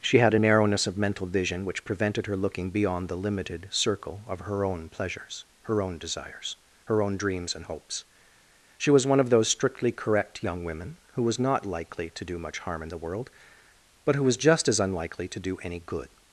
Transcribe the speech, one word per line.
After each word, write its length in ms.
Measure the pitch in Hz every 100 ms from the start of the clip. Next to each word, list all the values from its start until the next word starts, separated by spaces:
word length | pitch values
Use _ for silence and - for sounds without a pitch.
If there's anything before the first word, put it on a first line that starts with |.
She 140 | - 123
had 160 | 117
a 60 | 110
narrowness 500 | 110 110 104 101 -
of 100 | 95
mental 300 | 104 98 92
vision 380 | 95 90 90
which 180 | 95 -
prevented 440 | - 98 104 104 104
her 100 | 98
looking 340 | 98 - 92
beyond 380 | 101 101 90 90
the 80 | 90
limited 500 | 104 101 90 85 92
circle 540 | - 117 101 - 92 104
of 140 | 92
her 220 | 107 101
own 240 | 98 87 80
pleasures, 560 | - 92 - - - - _
her 180 | - 107
own 180 | 95 85
desires, 560 | 104 - 69 - - - _ _
her 180 | - 107
own 140 | 101 98
dreams 360 | 101 92 87
and 120 | 85
hopes. 400 | 85 78 _ - - _ _ _ _ _ _ _
She 140 | -
was 180 | 143 131
one 100 | 135
of 100 | 123
those 200 | 117 110
strictly 420 | - 131 - 123
correct 500 | - - 104 - -
young 220 | 101 87
women 360 | 85 80 95 165 _
who 80 | -
was 140 | 117 113
not 300 | 131 135 101
likely 440 | 85 82 - 82
to 140 | -
do 140 | 87 87
much 200 | 80 -
harm 220 | - 82
in 80 | 80
the 80 | 87
world 320 | 82 98 127 - - - _ _ _ _
but 100 | -
who 80 | 143
was 140 | 131 117
just 320 | 151 160 -
as 100 | 104
unlikely 480 | 95 90 82 - 90
to 140 | -
do 160 | 90 90
any 160 | 90 87
good. 280 | 82 85 - _ _